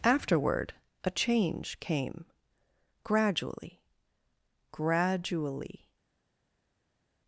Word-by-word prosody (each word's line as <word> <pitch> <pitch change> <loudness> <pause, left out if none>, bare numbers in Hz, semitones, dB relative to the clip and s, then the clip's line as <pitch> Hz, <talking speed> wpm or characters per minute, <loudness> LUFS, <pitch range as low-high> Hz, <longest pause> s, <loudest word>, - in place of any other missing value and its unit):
Afterward 290 - +3 0.3
a - - 0
change 225 -8 +1
came 160 +1 -3 0.8
gradually 215 -5 0 0.9
gradually. 165 -2 -1
180 Hz, 50 wpm, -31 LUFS, 160-220 Hz, 0.9 s, Afterward